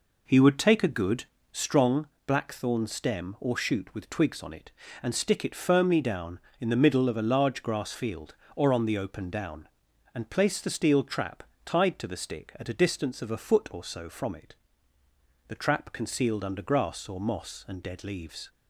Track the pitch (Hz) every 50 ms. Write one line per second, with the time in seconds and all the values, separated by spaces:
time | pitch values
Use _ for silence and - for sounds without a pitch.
0 | _ _ _ _ _ _ 131 131 135 139 139 - - 208 226 214 - 160 123 -
1 | 95 92 113 127 - _ _ _ _ _ - - - - - 147 127 123 127 147
2 | 156 _ _ _ _ - 135 143 - - - - - 123 120 113 113 107 - -
3 | - 131 110 90 87 92 104 - - 127 120 - - - 113 101 - - - 110
4 | - _ - - 165 143 - - - 80 78 80 _ - _ _ - - - -
5 | - 123 117 - - - 214 - - - - - - - 180 180 180 180 175 160
6 | 131 123 101 90 85 85 90 - _ _ _ _ 123 113 120 120 143 147 127 131
7 | 131 127 110 113 107 113 127 135 139 139 120 - - 123 110 107 104 - - -
8 | 135 113 90 78 78 - - _ _ - - - 147 139 127 120 117 110 107 101
9 | 98 95 - 107 95 90 87 107 98 85 76 78 78 _ _ _ _ _ _ _
10 | _ _ _ 117 110 _ - 185 196 208 - - - 165 - - - 156 143 139
11 | 131 - - - 107 - - _ - _ _ _ _ - - 170 196 190 - -
12 | - 90 90 - - - - 78 - - - - - - 113 - 180 160 - -
13 | 151 131 123 - 135 107 113 107 - - - 214 - - - 87 - - - -
14 | 85 82 - - 139 117 85 76 - _ - _ _ _ _ _ _ _ _ _
15 | _ _ _ _ _ _ _ _ _ - - _ - 151 147 - - - - -
16 | 117 - - - 131 117 110 104 98 95 98 98 90 - 143 139 104 82 - -
17 | - - 98 92 101 117 107 87 - - - - - - 95 90 - 95 90 -
18 | - 101 101 90 82 80 - - - - _ _ _